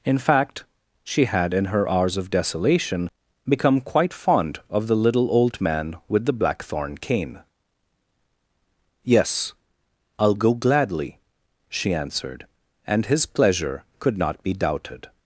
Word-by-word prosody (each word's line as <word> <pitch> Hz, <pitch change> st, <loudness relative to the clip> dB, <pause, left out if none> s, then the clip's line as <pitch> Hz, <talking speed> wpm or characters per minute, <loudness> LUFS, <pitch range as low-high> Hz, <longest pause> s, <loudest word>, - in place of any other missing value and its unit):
In 135 Hz, 0 st, +2 dB
fact, 135 Hz, +1 st, +1 dB, 0.4 s
she -, -, +2 dB
had 90 Hz, 0 st, 0 dB
in 95 Hz, +1 st, +1 dB
her 100 Hz, +1 st, 0 dB
hours 90 Hz, 0 st, +1 dB
of 95 Hz, 0 st, -5 dB
desolation 95 Hz, -, +1 dB, 0.4 s
become 135 Hz, -1 st, +3 dB
quite 160 Hz, +7 st, +1 dB
fond -, -, +1 dB
of 105 Hz, +1 st, -2 dB
the 115 Hz, -, +3 dB
little 115 Hz, +3 st, +3 dB
old 120 Hz, 0 st, +2 dB
man 80 Hz, +1 st, -2 dB
with 105 Hz, +1 st, 0 dB
the 145 Hz, -, +2 dB
blackthorn 75 Hz, -, -3 dB
cane. -, -, -4 dB, 1.6 s
"Yes, -, -, +2 dB, 0.6 s
I'll 105 Hz, -1 st, +4 dB
go 115 Hz, +3 st, +3 dB
gladly," 120 Hz, -, 0 dB, 0.5 s
she -, -, -1 dB
answered, 65 Hz, -2 st, -5 dB, 0.4 s
and 105 Hz, +1 st, +1 dB
his 145 Hz, +5 st, +2 dB
pleasure 90 Hz, -4 st, +1 dB, 0.2 s
could -, -, 0 dB
not -, -, -2 dB
be 95 Hz, -, -2 dB
doubted. 65 Hz, -8 st, -5 dB
105 Hz, 135 wpm, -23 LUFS, 90-125 Hz, 1.6 s, I'll